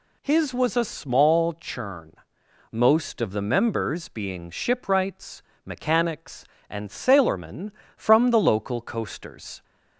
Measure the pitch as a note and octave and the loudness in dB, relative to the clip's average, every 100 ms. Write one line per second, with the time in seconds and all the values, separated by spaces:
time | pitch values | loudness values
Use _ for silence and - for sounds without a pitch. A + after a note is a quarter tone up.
0 | _ _ - D#4+ D4 B3 B3 A#3+ A#3 - | _ _ 0 0 0 0 0 0 -2 -8
1 | C#3 B2+ D3+ E3 E3 D#3+ - - G#2 F2 | 0 4 4 4 0 -4 -10 -8 -8 -8
2 | D#2+ - _ _ _ _ _ A2+ B2 D#3 | -12 -20 _ _ _ _ _ 2 4 4
3 | - - G#2+ G2+ G2+ D3 A#3 A2+ F#2+ E3 | 0 -6 -4 -2 0 2 2 0 -2 -4
4 | - A#2 G2 F#2 E2+ - - B3 - F#3+ | -8 -8 -6 -6 -10 -6 -4 -4 0 0
5 | F#3+ F#3+ - - _ _ - F2+ - D#3+ | 0 -8 -20 -20 _ _ -12 -8 0 2
6 | E3+ D#3 - - - _ _ G#2 G#2 - | 0 -4 -14 -20 -20 _ _ -8 -8 -4
7 | - C#4 G#3 F#2 E2 A2 G3+ _ - _ | 4 6 6 0 -6 -10 -10 _ -20 _
8 | - A3 B3 A3+ D#3+ A2 - A#2+ - A#2 | 4 4 6 4 4 2 0 -8 -4 -6
9 | A2 - D#2+ C2+ - - _ _ _ | -6 -10 -14 -14 -16 -18 _ _ _